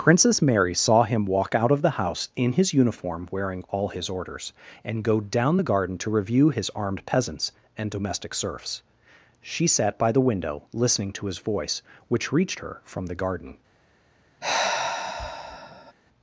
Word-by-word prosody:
Princess 185 +8 +8
Mary 105 - +4
saw 110 +6 +6
him 115 -2 0
walk 95 +1 0
out 120 0 +3
of 145 0 +3
the - - +2
house - - -2
in 125 -1 +1
his 190 +3 +3
uniform 90 - +1
wearing 95 -1 -4
all 100 0 -2
his 90 0 -6
orders 90 -2 -7 0.3
and 110 +1 -5
go 110 -2 +3
down 120 - +1
the 190 -11 0
garden 95 -2 0
to 110 - -5
review 115 +7 +4
his 115 -10 -1
armed 100 -3 -5
peasants - - -1 0.2
and 105 -1 -5
domestic 100 0 -5
serfs. - - -4 0.6
She 170 - -1
sat 105 -9 +3
by 115 0 +2
the 135 - +5
window 85 - -1
listening 115 -4 +2
to 105 - -8
his 95 - -5
voice - - -3 0.3
which 120 0 -1
reached 180 +6 +1
her - - -11
from 85 +1 -8
the 90 - -8
garden. 95 -1 -6
105 Hz, 165 wpm, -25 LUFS, 95-125 Hz, 0.6 s, Princess